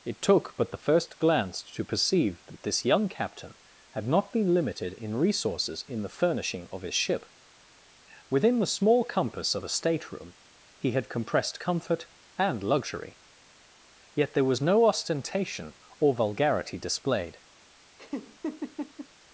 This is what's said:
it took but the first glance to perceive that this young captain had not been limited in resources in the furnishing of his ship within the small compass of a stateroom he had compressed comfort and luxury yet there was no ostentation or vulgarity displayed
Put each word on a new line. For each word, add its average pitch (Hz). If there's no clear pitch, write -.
it -
took -
but 120
the -
first -
glance 135
to 104
perceive 110
that -
this -
young 180
captain -
had 107
not 170
been 202
limited 110
in 107
resources 113
in 113
the 101
furnishing 104
of 95
his 90
ship -
within 214
the 202
small 226
compass -
of 95
a 90
stateroom -
he 131
had 123
compressed -
comfort 170
and 156
luxury -
yet 147
there 143
was 131
no 202
ostentation 156
or 143
vulgarity 110
displayed 90